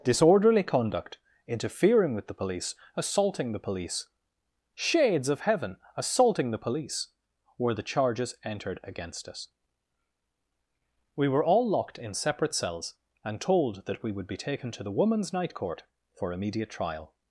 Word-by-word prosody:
Disorderly 190 - +7
conduct, 110 - -1 0.3
interfering 170 - +3
with 100 - -6
the - - -10
police, 95 -3 -4 0.2
assaulting 200 - +1
the 100 - -5
police 95 -4 -5 0.7
(Shades 175 - +3
of 145 -1 0
Heaven! 220 +1 0 0.2
assaulting 215 - +4
the 110 - -3
police!), - - -4 0.5
were 120 -2 +1
the 105 - -6
charges 125 -3 0
entered 105 -2 -7
against - - -10
us. - - -11 1.7
We 140 -1 +2
were 140 +3 +3
all 220 +8 +5
locked 180 - -1
in 110 -5 -9
separate 150 +5 0
cells 85 -1 -3 0.3
and 105 -1 -6
told 135 - +1
that - - -6
we 115 - -4
would 100 -2 -7
be 95 0 -8
taken 140 -2 -5
to 110 - -10
the 100 - -7
Woman's 205 - +1
Night 180 -4 -2
Court - - -6 0.3
for 90 - -4
immediate 105 +4 -4
trial. 80 0 -6
125 Hz, 150 wpm, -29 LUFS, -, 1.7 s, Disorderly